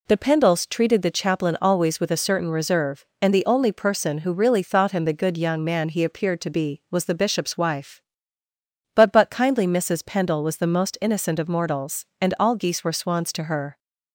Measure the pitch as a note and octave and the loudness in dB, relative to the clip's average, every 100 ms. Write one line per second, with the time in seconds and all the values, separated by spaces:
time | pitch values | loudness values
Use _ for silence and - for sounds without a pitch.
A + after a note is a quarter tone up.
0 | - G#3 - D#4 A3+ F3 - - A#3 A3+ | 0 0 2 4 6 4 -2 -2 2 2
1 | F3 - G3 F#3 F3 E3 F#3+ F#3+ E3 - | 2 -2 -2 0 0 2 2 2 2 0
2 | E3+ D#3+ - F#3+ E3+ D#3+ D3+ F3 C#3+ C#3 | -2 -2 0 -2 0 -4 0 0 0 -6
3 | _ _ G3 G3 - B3+ B3 - G3+ G3+ | _ _ 2 2 2 2 2 0 -4 -2
4 | E3 D3 F3+ F3 A#3 A3+ F3+ F#3+ G3 F3+ | -4 -2 -4 0 2 2 2 2 2 0
5 | D#3+ D#3 F#3 E3+ E3 D#3+ D#3 E3+ D#3+ D#3 | -2 0 -2 -2 -2 -2 -2 -2 -2 -2
6 | E3 - G3 F3 E3 E3 D3+ C#3+ _ F3+ | -2 -2 -4 -4 -4 -4 -4 -6 _ -4
7 | - E3+ G3+ - D#3+ - E3+ C#3+ - - | -2 -2 0 -2 -4 -4 -2 -4 -10 -20
8 | _ _ _ _ _ _ _ _ _ - | _ _ _ _ _ _ _ _ _ 4
9 | A3 A3+ G3+ - C4 A#3+ F3+ F3 - E3 | 6 6 2 0 0 2 0 0 -2 -4
10 | - G3+ F3+ D3+ D#3 - E3+ F3 F#3+ - | -2 -2 0 0 -2 -2 0 0 -2 -4
11 | G#3 G#3 - D#3+ E3 E3+ E3+ C#3 C3+ - | -2 -2 -2 -4 -2 -2 -2 -4 -6 -10
12 | - _ F#3 - G#3+ A3+ F3 E3+ E3 D#3+ | -12 _ -2 2 0 0 -2 -2 -4 -4
13 | - F3 E3+ - D#3+ D3+ C#3+ - _ _ | -2 -2 -4 -8 -6 -6 -6 -12 _ _
14 | _ | _